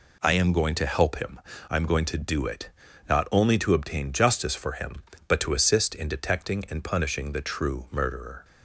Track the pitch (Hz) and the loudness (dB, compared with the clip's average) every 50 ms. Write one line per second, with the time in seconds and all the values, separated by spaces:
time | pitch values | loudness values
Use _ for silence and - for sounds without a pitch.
0 | _ _ _ _ - 80 85 90 90 87 85 85 78 78 78 - 78 69 - - | _ _ _ _ 0 2 4 4 4 4 4 4 2 2 0 0 -2 -2 4 4
1 | 85 73 - - - - - - - - - - - - - 80 82 80 85 80 | 4 4 4 -4 -8 -10 -10 -16 -16 -18 -18 -18 -8 -4 -2 -2 2 2 2 2
2 | 80 - - 78 73 - 87 73 64 55 - - - - - _ - - - - | 2 0 -2 -4 -2 -2 -2 -2 -2 -4 -6 -8 -12 -18 -18 _ -20 -20 -20 -20
3 | - - 71 71 - - - 101 107 117 113 101 - 107 87 76 69 - - 76 | -2 0 0 0 2 4 4 4 6 6 4 2 4 4 4 4 2 -2 -6 -4
4 | 69 67 65 - 113 123 120 - - 71 - - - - - - - - - - | -4 -4 2 4 4 4 4 0 -2 -6 -6 -4 -6 -8 -6 -6 -10 -10 -10 -14
5 | - _ - - - _ - - - 80 73 - - - 107 110 - - - - | -16 _ -20 -20 -2 _ 0 0 0 -2 0 2 4 4 4 2 2 -2 -4 -6
6 | 80 76 78 76 - - 92 - - - 98 101 - - 76 78 - - 98 90 | -4 -4 -4 -6 -2 -2 -2 -2 -2 -4 -4 -4 -4 -6 -8 -6 -4 -2 -2 -2
7 | 76 69 - - 67 73 71 73 71 - - - 78 71 67 64 65 - - 71 | -2 -2 -4 -6 -6 -4 -6 -6 -6 -6 -4 -2 -2 -2 -2 -4 -8 -6 -4 -2
8 | 67 64 62 62 62 62 64 - - _ _ _ | -2 -2 -4 -8 -12 -14 -14 -16 -20 _ _ _